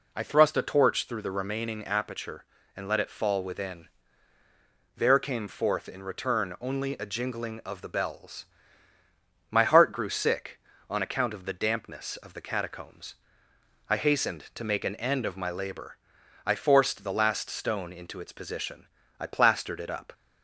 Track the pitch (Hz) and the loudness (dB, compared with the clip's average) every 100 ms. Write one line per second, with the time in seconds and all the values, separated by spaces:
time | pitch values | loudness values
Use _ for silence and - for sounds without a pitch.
0 | _ - 120 147 151 139 - 147 127 - | _ -8 2 4 4 2 0 4 4 2
1 | - 117 98 98 98 107 113 110 - 104 | -6 -6 -4 -4 -4 -4 -6 -6 -2 -4
2 | - 101 - 78 _ _ _ - 98 107 | -2 -8 -10 -12 _ _ _ -12 -2 0
3 | 98 - 107 98 92 90 95 87 82 _ | 0 -2 0 0 -2 -6 -6 -8 -16 _
4 | _ _ _ _ _ _ _ _ _ - | _ _ _ _ _ _ _ _ _ 0
5 | 120 135 - 120 104 - 110 92 - 90 | 6 6 4 -4 -4 0 2 2 -2 -8
6 | 95 - 131 113 95 - 127 135 135 135 | -8 -4 0 0 -2 -4 -4 -2 -2 -4
7 | 104 113 127 117 117 110 - 95 92 98 | -6 -4 -4 -4 -6 -6 -8 -8 -4 -2
8 | 90 71 - - - _ _ _ _ _ | -2 -4 -14 -16 -16 _ _ _ _ _
9 | _ _ _ _ _ 113 113 160 139 107 | _ _ _ _ _ 2 8 8 8 2
10 | 104 - - 92 - - _ - - 104 | -4 0 0 0 -4 -18 _ -20 -4 -2
11 | 98 - 123 104 92 90 110 113 - 73 | -2 0 -2 -2 -6 -2 0 -2 -6 -12
12 | - - 98 - - 110 98 - 76 - | -10 -10 -12 -14 -4 -4 -4 -8 -12 -14
13 | - - _ _ _ _ _ _ - 107 | -16 -16 _ _ _ _ _ _ -2 2
14 | 147 147 104 85 - - 110 104 101 101 | 4 2 0 -4 -12 -8 -2 0 -2 -4
15 | 120 139 107 92 90 90 98 95 - - | -2 0 -2 -2 -4 -2 -6 -6 -12 -16
16 | _ _ - - - 107 - 139 131 - | _ _ -20 -8 -2 0 8 8 6 -4
17 | 98 101 110 104 - - 117 107 87 87 | -4 2 2 0 -6 -4 -2 -2 -4 -8
18 | 87 95 85 - 90 87 - 71 - _ | -10 -8 -10 -10 -6 -4 -4 -10 -18 _
19 | _ _ - - 120 110 - 85 85 82 | _ _ -8 6 6 6 -4 -6 -4 -6
20 | - - _ _ | -8 -20 _ _